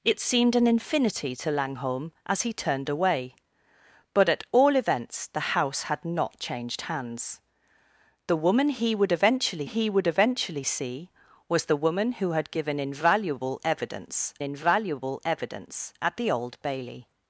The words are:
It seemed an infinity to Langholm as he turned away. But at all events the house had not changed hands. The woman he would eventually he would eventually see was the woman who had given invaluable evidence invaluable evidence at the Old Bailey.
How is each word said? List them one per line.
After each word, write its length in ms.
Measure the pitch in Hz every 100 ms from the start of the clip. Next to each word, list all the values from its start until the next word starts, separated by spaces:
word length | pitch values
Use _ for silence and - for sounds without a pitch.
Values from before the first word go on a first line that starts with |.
It 160 | - -
seemed 360 | - 247 240
an 100 | 240
infinity 680 | 233 233 - 311 233 - 139 127
to 140 | 160
Langholm 600 | 147 135 131 131 131 160 _
as 160 | - 196
he 120 | 240
turned 360 | - 175 139 139
away. 460 | 147 185 147 127 _ _ _ _ _ _ _ _
But 140 | 202 180
at 140 | 151 -
all 240 | 240 277
events 520 | 277 226 131 117 - -
the 260 | 151 -
house 300 | 180 139 143
had 200 | - 151
not 360 | 165 170 - -
changed 420 | - 127 120 -
hands. 580 | - 156 123 117 - - _ _ _ _ _ _ _ _ -
The 140 | 165
woman 280 | 160 226 285
he 260 | 233 233
would 160 | 214 196
eventually 560 | 165 202 262 - 170
he 260 | 139 220 220
would 160 | 196 175
eventually 580 | 160 220 - - 151
see 480 | 135 - 131 127 180 _ _ _ _
was 160 | 170
the 160 | - 147
woman 320 | 160 180 226
who 180 | 240 185
had 200 | 160 156
given 280 | 165 151 143
invaluable 840 | 139 139 165 202 190 135 131 131
evidence 680 | 160 156 113 101 - - - -
invaluable 800 | 143 143 160 196 208 139 131 135
evidence 680 | - 160 120 104 - - - _
at 160 | 165 -
the 140 | 233
Old 260 | 127 123 -
Bailey. 460 | 147 135 120 123 - _